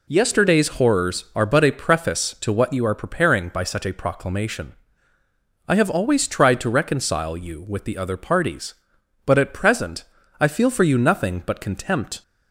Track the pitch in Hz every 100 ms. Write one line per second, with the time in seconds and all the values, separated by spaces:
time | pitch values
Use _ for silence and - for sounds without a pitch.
0 | _ 151 254 - 196 156 147 - 123 98
1 | 90 - - 110 104 147 147 - - 160
2 | - 82 - - - 104 127 131 117 104
3 | - - 170 117 87 92 90 - 98 92
4 | 98 - 92 95 110 - 80 - _ _
5 | _ _ _ _ _ _ - 185 196 165
6 | 226 285 - - 135 127 120 123 165 143
7 | - 78 80 82 87 78 101 101 - 92
8 | 92 92 - 180 143 73 - - _ _
9 | _ _ - 139 135 - 196 240 87 82
10 | - _ _ _ 156 - 247 247 175 127
11 | 127 196 98 90 - - - 92 - 175
12 | 92 - _ _ _